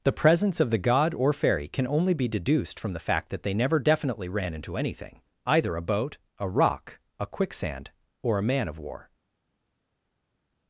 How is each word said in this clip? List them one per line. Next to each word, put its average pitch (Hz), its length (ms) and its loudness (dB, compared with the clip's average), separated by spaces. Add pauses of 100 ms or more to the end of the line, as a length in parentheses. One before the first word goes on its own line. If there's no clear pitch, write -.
The 139 80 2
presence 170 480 4
of 127 120 4
the 110 80 2
god 131 340 2
or 131 180 2
fairy 92 360 0
can 131 180 -2
only 165 300 2
be 135 120 0
deduced 110 520 -2
from 98 140 -4
the 85 120 -6
fact 80 240 0
that 95 140 -6
they 98 100 -2
never 131 240 2
definitely 127 520 0
ran 92 260 -2
into 80 200 -8
anything, 107 460 -6 (240)
either 127 300 0
a 85 60 -4
boat, 107 360 -2 (220)
a 101 80 -4
rock, 101 520 0 (200)
a 104 80 -4
quicksand, 73 640 -4 (320)
or 107 160 0
a 98 40 0
man 117 260 0
of 78 100 -10
war. 71 300 -12 (1600)